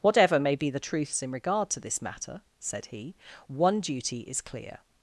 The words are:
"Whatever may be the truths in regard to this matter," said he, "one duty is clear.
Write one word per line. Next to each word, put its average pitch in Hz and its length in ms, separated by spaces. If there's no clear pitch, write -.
"Whatever 185 380
may 143 160
be 143 140
the 135 100
truths - 420
in 131 100
regard 190 400
to - 80
this - 220
matter," - 400
said - 280
he, 120 280
"one 180 340
duty 127 400
is - 200
clear. - 380